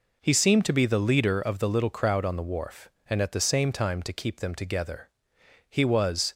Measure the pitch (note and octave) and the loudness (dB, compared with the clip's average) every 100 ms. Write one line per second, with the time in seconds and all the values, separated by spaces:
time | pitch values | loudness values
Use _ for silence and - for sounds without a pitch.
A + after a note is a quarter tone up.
0 | _ _ - C#3 F#3+ G#3+ F#3 C3+ B2 A2 | _ _ 0 2 4 4 4 2 2 2
1 | G#2 C3+ G#2+ G2 A2 G2 G#2 A2 A#2 - | 4 2 2 0 -2 -2 0 0 -2 0
2 | A2 G2 F#2 F2+ E2+ F2 - - - _ | 0 0 -2 -4 -4 -6 -8 -14 -20 _
3 | _ G#2 G2+ F#2 - C3+ C#3 - G#2 F2+ | _ -2 0 0 0 0 0 -2 -2 -2
4 | - - A#2 - F#2 F2 F2+ F#2 E2+ D#2 | -6 -6 -8 -6 -6 -6 -4 -4 -4 -10
5 | - _ _ _ _ _ _ - C3 A#2 | -16 _ _ _ _ _ _ 0 2 2
6 | G2 F2 - | 2 -2 -4